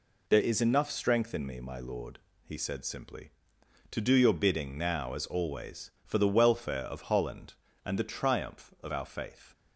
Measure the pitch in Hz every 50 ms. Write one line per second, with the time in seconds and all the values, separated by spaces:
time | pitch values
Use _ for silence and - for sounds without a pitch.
0 | _ _ _ _ _ _ 104 107 - 113 113 104 120 117 123 143 151 - - -
1 | - 127 120 117 110 - - 82 71 67 64 62 62 64 65 64 64 64 64 62
2 | 60 60 64 - _ _ _ _ _ - 80 73 - - 71 67 - - - 67
3 | 58 - - 65 64 - _ _ _ _ _ _ _ _ _ _ _ - - 117
4 | 104 117 131 131 123 117 95 80 101 98 82 80 71 67 67 73 82 87 85 78
5 | 65 62 67 76 - - - 90 87 78 69 62 53 55 - - - - _ _
6 | _ - - 104 104 101 98 113 117 120 113 - - - 69 65 64 52 - 85
7 | - - 107 101 85 67 57 50 - - - _ _ _ _ _ _ - 98 98
8 | 107 - - - - 135 127 98 69 53 - - - - - _ - 78 78 69
9 | 67 - - - 65 55 - - - - _ _ _ _ _